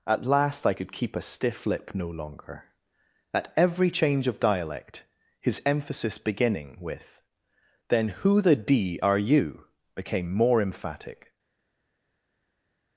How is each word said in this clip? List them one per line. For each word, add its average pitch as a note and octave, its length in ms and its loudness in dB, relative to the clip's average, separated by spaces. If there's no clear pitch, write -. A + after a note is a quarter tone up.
At G#2+ 180 0
last C#3+ 400 0
I G#2 80 4
could F#2+ 220 -6
keep - 240 -4
a F2 40 -2
stiff - 460 -2
lip F#2+ 260 -2
no F2+ 160 -4
longer; D2+ 560 -10
at - 220 -4
every F3 340 2
change C#3 380 2
of A2+ 100 -4
dialect F2 640 -2
his A#2 260 0
emphasis C#3+ 520 -2
beginning G2 640 -2
with D#2 400 -10
Then A2+ 220 2
who G3+ 300 2
the F3+ 140 6
d G#2 460 0
are G2+ 160 4
you? G#2 520 0
became F2+ 360 -4
more A2+ 300 2
emphatic. F2 720 -8